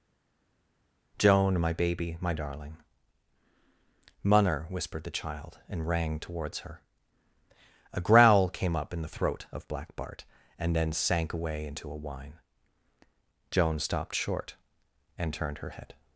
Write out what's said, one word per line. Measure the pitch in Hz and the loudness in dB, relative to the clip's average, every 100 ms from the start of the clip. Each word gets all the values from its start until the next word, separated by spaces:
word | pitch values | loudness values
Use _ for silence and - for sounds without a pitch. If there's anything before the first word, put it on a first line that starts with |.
| _ _ _ _ _ _ _ _ _ _ _ - | _ _ _ _ _ _ _ _ _ _ _ 2
"Joan, | 104 98 98 92 | 4 6 4 2
my | 85 | 0
baby, | 82 87 85 85 82 | 0 -2 -2 -4 -4
my | 90 | -4
darling!" | 80 71 69 73 80 _ _ _ _ _ _ _ _ _ _ _ _ - _ | -2 -6 -8 -10 -14 _ _ _ _ _ _ _ _ _ _ _ _ -20 _
"Munner!" | 101 104 98 76 80 | 4 6 6 0 -4
whispered | 90 - 80 | -6 -6 -8
the | 82 - | -6 -8
child | 80 76 80 - - | -8 -8 -12 -18 -8
and | 87 80 | -4 0
rang | 85 80 78 | 0 0 -4
towards | - 85 76 - | -6 -6 -6 -8
her. | - 78 _ _ _ _ _ _ _ _ - _ _ | -12 -16 _ _ _ _ _ _ _ _ -20 _ _
A | - | -6
growl | 85 113 120 101 92 | 6 8 10 8 4
came | - 90 82 | 0 -2 -2
up | 73 | -4
in | 85 | -6
the | 80 | -6
throat | - 85 - - | -2 -2 -2 -10
of | - - | -12 -8
Black | 71 71 | -8 -8
Bart | - 65 - - _ _ - | -10 -10 -12 -20 _ _ -4
and | 85 | 0
then | 82 80 | 2 2
sank | 78 - 85 80 | 0 0 0 0
away | 82 82 76 76 | -4 -4 -4 -6
into | 71 76 | -8 -10
a | 76 | -8
whine; | 76 69 69 78 _ _ _ _ _ _ _ _ _ _ _ | -8 -10 -12 -16 _ _ _ _ _ _ _ _ _ _ _
Joan | 92 82 78 | 2 2 0
stopped | - 78 - - | -2 -4 -4 -6
short, | - 90 - - _ _ _ _ _ - | -4 -4 -6 -18 _ _ _ _ _ -6
and | 82 | -4
turned | 73 73 73 | -2 -6 -4
her | 76 | -10
head. | - - - _ | -12 -16 -20 _